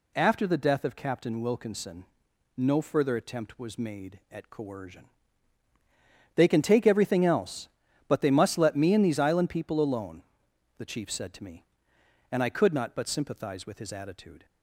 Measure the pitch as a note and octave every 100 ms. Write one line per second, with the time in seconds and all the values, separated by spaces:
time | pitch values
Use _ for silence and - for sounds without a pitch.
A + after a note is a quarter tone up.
0 | _ - F3+ A3 G3 D#3+ D3 C#3 C#3 -
1 | C#3 B2 B2 A2+ A#2 A#2+ A#2 G2+ - E2+
2 | F#2 _ _ _ _ - C3 D3 D3+ D#3
3 | C3+ A#2+ - B2 G#2+ - A#2 G#2 A2+ G2+
4 | F#2+ F#2+ _ G#2+ - - G2+ G2 F#2 F2+
5 | - _ _ _ _ _ _ _ _ _
6 | _ _ _ - E3+ E3 D3 A3 G#3+ G3+
7 | G3 F#3 F3+ C#3+ F2+ - - _ _ _
8 | _ C#3+ D3 C#3 F#3+ - D#3 C#3+ D#3+ G#3+
9 | F#3+ D3+ D3+ F3 F3+ E3 - D#3 D3 B2
10 | F#2+ D#2 _ _ _ _ _ _ A2 A#2
11 | G2+ - F#2+ - G2 E2+ _ _ _ _
12 | _ _ _ B2+ B2 - G#3 D3 A2+ -
13 | A#2+ - C#3+ A#2 G#2+ F#2 - G#2 G#2 G2+
14 | G2 F2+ E2+ D2+ _ _